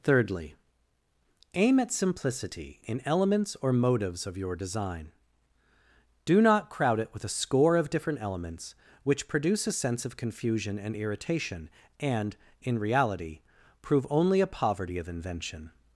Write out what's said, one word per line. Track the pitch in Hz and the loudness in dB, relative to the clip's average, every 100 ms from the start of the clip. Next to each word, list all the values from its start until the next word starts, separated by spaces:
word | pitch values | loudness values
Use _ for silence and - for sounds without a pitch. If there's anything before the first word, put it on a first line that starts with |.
Thirdly: | - 131 101 92 76 - _ _ _ _ _ _ _ _ _ | 6 6 6 -2 -8 -16 _ _ _ _ _ _ _ _ _
aim | 175 233 269 | 2 4 4
at | - | 2
simplicity | - 185 175 135 - 98 - 71 - | 0 0 0 -2 -2 -8 -10 -12 -12
in | - - | -6 -6
elements | 139 170 196 208 208 - | 0 2 2 2 0 -2
or | 135 | 0
motives | 127 123 123 98 87 | 4 4 2 0 -4
of | 101 92 | -8 -6
your | 92 | -4
design; | 90 95 107 98 82 78 _ _ _ _ _ _ _ _ _ _ _ | -4 -4 -4 -4 -6 -10 _ _ _ _ _ _ _ _ _ _ _
do | - 185 | 4 6
not | 226 214 160 | 6 4 0
crowd | - 135 110 | 0 2 2
it | 110 | -2
with | 110 | -6
a | - | -8
score | - - 131 160 | -6 0 4 6
of | 170 151 | 4 2
different | 165 - 143 | -2 -2 -4
elements, | 107 92 85 82 - - _ - | -4 -6 -8 -10 -14 -18 _ -8
which | 135 143 - | -2 -2 0
produce | 151 156 208 - | 0 0 0 0
a | |
sense | - 123 120 | -2 -2 -2
of | 127 - | -4 -6
confusion | 117 - 117 110 101 101 | -6 -2 -2 0 -2 -6
and | 104 | -6
irritation, | 107 107 104 - 170 - 85 78 - _ _ | -4 -4 -4 -2 -2 -4 -8 -12 -18 _ _
and, | 143 117 104 - _ _ | -2 -2 -2 -8 _ _
in | 127 117 | -4 -2
reality, | 104 127 120 92 82 78 _ _ _ _ | 2 2 2 -2 -8 -12 _ _ _ _
prove | - 143 131 | 0 0 2
only | 147 180 190 | 0 2 2
a | 190 | 0
poverty | - 113 98 90 90 | 0 0 0 -4 -6
of | 82 | -6
invention. | 85 90 85 - 80 80 _ _ | -8 -6 -8 -8 -12 -16 _ _